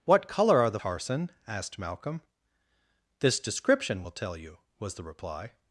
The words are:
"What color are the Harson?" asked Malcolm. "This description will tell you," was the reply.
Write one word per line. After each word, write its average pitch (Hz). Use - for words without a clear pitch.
"What 196
color 208
are 117
the 104
Harson?" 127
asked 104
Malcolm. 98
"This 131
description 113
will 87
tell 90
you," 80
was 101
the 95
reply. 82